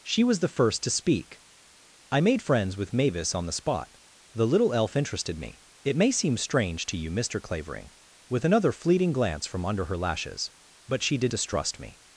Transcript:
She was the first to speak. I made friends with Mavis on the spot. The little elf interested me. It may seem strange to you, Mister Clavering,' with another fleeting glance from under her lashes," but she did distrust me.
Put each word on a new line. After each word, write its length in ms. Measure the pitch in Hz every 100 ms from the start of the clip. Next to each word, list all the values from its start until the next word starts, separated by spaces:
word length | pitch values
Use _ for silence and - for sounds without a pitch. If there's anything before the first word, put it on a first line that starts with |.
She 200 | - -
was 160 | 247 208
the 80 | 170
first 340 | - 117 -
to 60 | -
speak. 540 | - - 110 - - - - - - - - -
I 100 | 139
made 200 | 185 262
friends 380 | - 127 95 95
with 160 | 98
Mavis 420 | 120 139 85 80
on 120 | 90 85
the 60 |
spot. 440 | - - 101 - - - - -
The 140 | 110 113
little 260 | 180 233
elf 220 | 117 110
interested 420 | 143 143 - - 80
me. 240 | 57 - - -
It 140 | 139 139
may 140 | 233
seem 260 | 254 175 117
strange 480 | - 139 95 82 -
to 100 | 87
you, 140 | 80
Mister 300 | 92 120 101
Clavering,' 500 | - 82 76 53 50 - - - -
with 160 | 123
another 260 | 156 220 170
fleeting 400 | - 165 180 180
glance 340 | 131 107 76
from 200 | - 92
under 220 | 90 104 90
her 100 | 90
lashes," 560 | 87 82 - - - - - - -
but 140 | 131
she 140 | - 135
did 160 | 123
distrust 500 | - - 87 - -
me. 220 | 53 - -